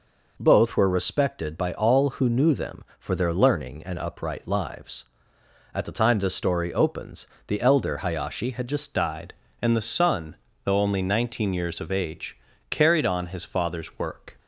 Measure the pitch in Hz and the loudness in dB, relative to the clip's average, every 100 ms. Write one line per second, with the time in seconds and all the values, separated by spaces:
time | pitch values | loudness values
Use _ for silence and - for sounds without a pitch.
0 | _ _ _ _ 110 107 117 - 98 90 | _ _ _ _ 6 6 6 4 4 4
1 | - - 139 - 78 78 90 - 110 131 | 0 0 -2 -2 -6 -2 -4 2 4 4
2 | 139 - 123 117 160 113 - - - _ | 2 2 0 4 2 2 -4 -8 -18 _
3 | - 87 87 85 131 85 65 69 - 85 | -4 0 0 4 4 4 -4 -10 -8 -6
4 | 82 - 80 73 - 98 87 - - - | -6 -6 -6 -6 -2 -2 -2 -10 -12 -14
5 | - _ _ _ _ _ _ - - - | -14 _ _ _ _ _ _ -6 -6 0
6 | 113 110 92 - 98 87 85 98 151 - | 2 2 0 0 0 0 -2 0 0 -2
7 | 52 - - _ - 104 123 143 90 71 | -12 -14 -16 _ -6 0 2 2 0 -2
8 | 95 80 71 - 123 123 123 143 - - | -2 -2 -4 -4 -6 -4 -4 -2 -2 -2
9 | 85 80 87 - _ _ 117 117 - - | -2 -4 -12 -18 _ _ 0 2 0 0
10 | 175 98 80 - _ _ - 98 101 98 | 0 0 -6 -14 _ _ 0 2 2 0
11 | 92 107 120 - 104 90 85 - 85 95 | 0 0 -2 -2 -2 0 -2 -4 -4 -2
12 | 82 80 - - _ _ _ - 156 170 | -2 -6 -14 -14 _ _ _ 0 2 2
13 | 120 90 87 90 - 95 87 85 80 - | 0 -2 -4 -8 -4 -2 -2 -4 -10 -6
14 | 82 - - - | -8 -8 -18 -20